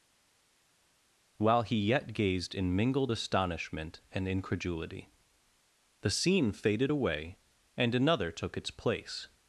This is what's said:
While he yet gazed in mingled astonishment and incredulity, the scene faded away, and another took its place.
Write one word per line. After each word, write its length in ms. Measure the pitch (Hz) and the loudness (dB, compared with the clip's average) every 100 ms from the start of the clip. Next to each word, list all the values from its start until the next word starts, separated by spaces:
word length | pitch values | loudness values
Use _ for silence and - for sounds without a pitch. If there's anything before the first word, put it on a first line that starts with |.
| _ _ _ _ _ _ _ _ _ _ _ _ _ _ | _ _ _ _ _ _ _ _ _ _ _ _ _ _
While 240 | 107 120 | 4 4
he 140 | 110 113 | 2 0
yet 380 | 101 135 - | 2 0 -2
gazed 400 | 107 101 92 85 | 0 2 2 -2
in 240 | 98 92 90 | -2 0 2
mingled 360 | 120 135 135 | 2 2 0
astonishment 920 | 113 - 98 90 82 - 78 80 - _ | -2 0 0 0 -4 -6 -8 -10 -12 _
and 180 | 98 95 | -4 -2
incredulity, 800 | 95 92 92 92 82 90 95 - _ _ _ _ _ _ _ _ _ | -2 -2 -4 -2 -4 -6 -12 -16 _ _ _ _ _ _ _ _ _
the 80 | 107 | -2
scene 420 | - 170 190 117 | 0 2 4 2
faded 400 | - 110 107 135 | 2 0 2 0
away, 480 | 151 104 76 82 - _ _ _ - | 2 0 -2 -6 -14 _ _ _ -2
and 160 | 120 | 0
another 380 | 123 135 160 85 | 4 4 2 0
took 260 | - 92 - | -4 -6 -6
its 140 | - | -8
place. 560 | - 127 87 - - - _ | -4 -2 -2 -6 -12 -14 _